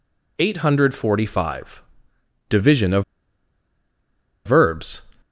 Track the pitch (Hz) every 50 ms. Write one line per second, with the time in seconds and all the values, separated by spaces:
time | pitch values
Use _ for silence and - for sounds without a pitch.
0 | _ _ _ _ _ _ _ - 165 214 202 165 147 151 143 139 143 135 127 -
1 | - 110 104 101 113 104 - 98 85 78 67 65 - - - - _ _ _ -
2 | _ _ _ _ _ _ _ _ _ _ 107 101 98 139 151 127 104 90 95 98
3 | 98 _ _ _ _ _ _ _ _ _ _ _ _ _ _ _ _ _ _ _
4 | _ _ _ _ _ _ _ _ _ - 127 165 147 82 82 80 - - - -
5 | - - - _ _ _